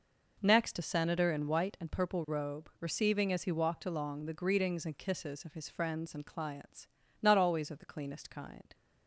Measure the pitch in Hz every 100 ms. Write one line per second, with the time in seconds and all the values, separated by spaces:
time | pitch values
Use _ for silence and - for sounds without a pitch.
0 | _ _ _ _ 196 220 - - - 170
1 | 165 170 175 151 147 156 190 - 170 -
2 | 180 180 156 151 147 147 165 _ 165 -
3 | 208 202 196 180 - 160 160 165 185 160
4 | 147 143 151 156 180 196 185 170 156 151
5 | - 180 147 139 156 160 - - 165 160
6 | 160 147 - - 156 143 - - - _
7 | _ _ 208 202 180 165 151 147 - -
8 | 143 147 - - 147 - - - _ _